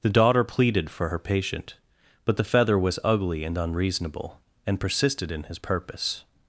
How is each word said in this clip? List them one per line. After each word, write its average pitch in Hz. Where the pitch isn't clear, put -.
The 110
daughter 113
pleaded 107
for 82
her 82
patient; -
but 110
the 110
feather 110
was 92
ugly 90
and 85
unreasonable, 85
and 98
persisted 98
in 76
his 98
purpose. -